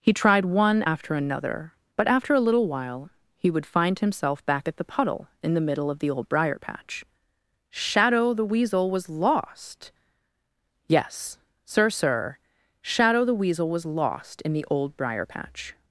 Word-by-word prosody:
He 225 - +5
tried 200 -2 +5
one 210 +4 +3
after 160 -1 -2
another, 145 +2 -4 0.2
but - - +2
after 260 +3 +3
a 275 - +5
little 230 -2 +3
while 130 +2 -8 0.2
he 180 - +1
would 160 -3 -2
find 175 +2 +1
himself 145 -9 -2
back 140 +1 -1
at 160 - -4
the 175 - -6
puddle 275 +8 -2
in 165 - 0
the 165 - +1
middle 145 -1 -2
of 145 0 -5
the 145 -1 -1
Old 125 -4 -6
Briar 155 -1 +1
patch. - - -10 0.7
Shadow 240 0 +3
the 220 -1 0
Weasel 210 -4 +1
was 185 -2 -3
lost! 285 - -2 1.0
Yes, - - 0 0.3
Sir 215 0 +3
Sir, 210 - -1 0.5
Shadow 235 +1 +4
the 245 -1 +2
Weasel 175 -5 -1
was 170 -1 -4
lost 155 0 -4
in 155 - -2
the 150 -1 -3
Old 140 +1 -2
Briar 120 -5 -3
patch. - - -12
175 Hz, 165 wpm, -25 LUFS, 150-220 Hz, 1.0 s, He